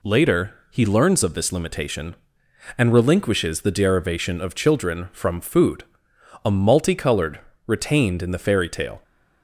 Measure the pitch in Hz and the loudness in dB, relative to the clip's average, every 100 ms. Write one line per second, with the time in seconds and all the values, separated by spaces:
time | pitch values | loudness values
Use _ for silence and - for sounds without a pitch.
0 | - 113 156 87 95 - _ - 110 104 | 0 2 2 0 -4 -12 _ -2 2 2
1 | 170 185 95 69 - 90 82 - 73 - | 2 2 0 -4 -6 -6 -6 -8 -8 -8
2 | 80 - _ _ _ _ - - 120 117 | -10 -14 _ _ _ _ -14 0 4 6
3 | 117 190 190 101 82 80 104 92 95 92 | 6 2 2 -2 -2 -2 -2 0 2 2
4 | 87 85 - 87 92 - 151 147 87 82 | -2 -4 -4 -6 -6 -2 0 0 -2 -6
5 | 87 - 95 85 - 170 131 73 - _ | -10 -4 -4 -4 -2 2 2 -2 -16 _
6 | _ _ - - 110 98 101 143 - 180 | _ _ -20 -6 -2 2 4 4 4 -2
7 | 143 107 80 73 - _ - 107 - 147 | 0 0 -2 -6 -20 _ -4 -4 0 0
8 | 110 87 90 90 - 98 85 - 65 53 | 2 -2 -4 -4 0 0 0 -6 -8 -10
9 | _ _ _ _ | _ _ _ _